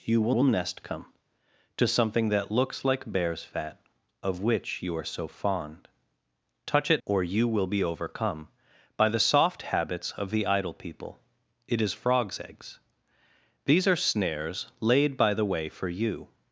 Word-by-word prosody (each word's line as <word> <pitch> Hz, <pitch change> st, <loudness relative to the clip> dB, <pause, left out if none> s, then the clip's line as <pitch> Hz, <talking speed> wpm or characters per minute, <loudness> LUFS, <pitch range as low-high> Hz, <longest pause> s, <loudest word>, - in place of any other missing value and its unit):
You 115 Hz, 0 st, +3 dB
will 115 Hz, +4 st, +2 dB
will 125 Hz, +1 st, +4 dB
nest 90 Hz, -10 st, +1 dB
come -, -, -9 dB, 0.6 s
to -, -, +4 dB
something 115 Hz, -1 st, +2 dB
that 100 Hz, -1 st, 0 dB
looks 125 Hz, +4 st, 0 dB
like 130 Hz, -4 st, 0 dB
bear's 85 Hz, -4 st, -1 dB
fat, 75 Hz, -, -7 dB, 0.4 s
of 95 Hz, -2 st, -2 dB
which 115 Hz, +2 st, 0 dB
you 85 Hz, -2 st, -3 dB
are 80 Hz, -, -5 dB
so -, -, -5 dB
fond. 90 Hz, -6 st, -4 dB, 0.8 s
Touch -, -, +2 dB
it -, -, +4 dB
or 100 Hz, -2 st, +1 dB
you 105 Hz, +7 st, +1 dB
will 105 Hz, -5 st, +1 dB
be 100 Hz, +1 st, 0 dB
overcome 85 Hz, 0 st, -4 dB, 0.5 s
by 110 Hz, -, +4 dB
the 115 Hz, +1 st, 0 dB
soft 105 Hz, -, +4 dB
habits -, -, -2 dB
of 100 Hz, -1 st, -6 dB
the 110 Hz, 0 st, 0 dB
idle 100 Hz, -1 st, +1 dB
people. 85 Hz, -3 st, -12 dB, 0.5 s
It 115 Hz, -2 st, 0 dB
is 105 Hz, -4 st, +1 dB
frog's 125 Hz, -4 st, 0 dB
eggs. -, -, -13 dB, 0.9 s
These 175 Hz, +7 st, +5 dB
are 185 Hz, -, +6 dB
snares 85 Hz, -, -1 dB
laid 135 Hz, +5 st, +3 dB
by 105 Hz, -, +4 dB
the 105 Hz, +1 st, 0 dB
way 80 Hz, -5 st, -1 dB
for 90 Hz, +4 st, -6 dB
you." 110 Hz, +5 st, -3 dB
105 Hz, 165 wpm, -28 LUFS, 90-115 Hz, 0.9 s, are